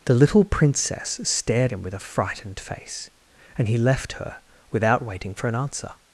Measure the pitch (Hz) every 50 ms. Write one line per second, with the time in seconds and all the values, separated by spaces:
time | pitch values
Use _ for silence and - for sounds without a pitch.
0 | _ - 127 120 143 - - 214 190 202 - - 156 143 139 - - - - -
1 | - - - - 220 - - - - - 113 120 127 123 104 95 90 92 98 95
2 | - - - - 101 92 - - - 101 92 - - - - - - - - -
3 | - - _ _ _ _ _ _ - - - - 120 104 120 117 117 127 135 -
4 | - - - - - - - - _ _ _ _ _ _ - 107 107 110 120 131
5 | 131 113 98 92 - 95 95 - - 120 113 120 139 139 - - - 95 - _
6 | _ _